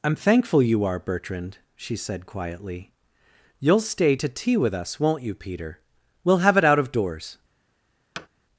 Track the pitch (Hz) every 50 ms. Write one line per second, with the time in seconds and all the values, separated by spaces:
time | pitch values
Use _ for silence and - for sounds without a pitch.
0 | - 147 151 - - 202 226 247 247 - - 147 127 117 113 107 104 95 90 90
1 | - - 92 87 - - 95 90 87 92 98 _ _ _ _ - - - 120 101
2 | - - 101 87 92 - - 98 90 85 85 87 104 98 90 90 92 _ _ _
3 | _ _ _ _ _ _ _ _ _ _ _ _ 135 143 185 220 214 - - -
4 | 180 151 139 131 - 139 - - - 247 247 220 135 107 92 90 87 - - -
5 | 147 156 160 147 123 110 95 _ - 98 90 82 85 80 80 _ _ _ _ _
6 | _ _ _ _ _ 175 190 175 180 202 185 196 170 151 147 143 139 123 - 117
7 | 101 90 80 80 - - - _ _ _ _ _ _ _ _ _ _ _ _ _
8 | _ _ _ - - _ _ _ _ _ _